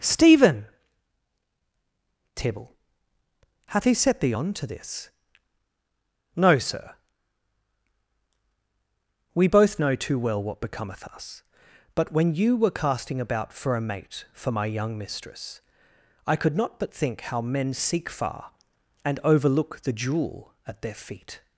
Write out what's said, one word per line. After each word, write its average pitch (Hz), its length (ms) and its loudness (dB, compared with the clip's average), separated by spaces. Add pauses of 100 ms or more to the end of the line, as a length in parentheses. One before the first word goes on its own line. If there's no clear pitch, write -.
"Stephen! 254 600 8 (1700)
Tibble, 113 420 -6 (920)
hath 202 160 0
he 247 100 4
set - 260 2
thee 127 140 0
on 147 220 -4
to 147 120 -8
this?" - 440 -12 (1300)
"No, 170 200 6
sir. - 380 -8 (2500)
We 180 140 4
both 208 300 6
know 139 180 2
too 139 220 -2
well 110 240 -2
what 104 200 -8
becometh - 420 -10
us; - 400 -18 (520)
but 160 180 -2
when 165 200 2
you 220 220 2
were 214 160 2
casting 131 480 -4
about 113 320 -4
for 127 240 -4
a 113 60 -2
mate 107 500 -8
for - 200 -6
my 107 160 -2
young 110 300 -4
mistress, - 640 -12 (680)
I 151 80 2
could 151 180 0
not 220 240 -2
but - 160 -6
think 123 280 -4
how 120 180 -4
men 131 320 -2
seek - 360 -4
far, - 440 -8 (520)
and 143 200 -2
overlook 147 560 2
the 127 120 -4
jewel 127 640 -6 (100)
at 110 160 -14
their 107 140 -8
feet." - 460 -16 (160)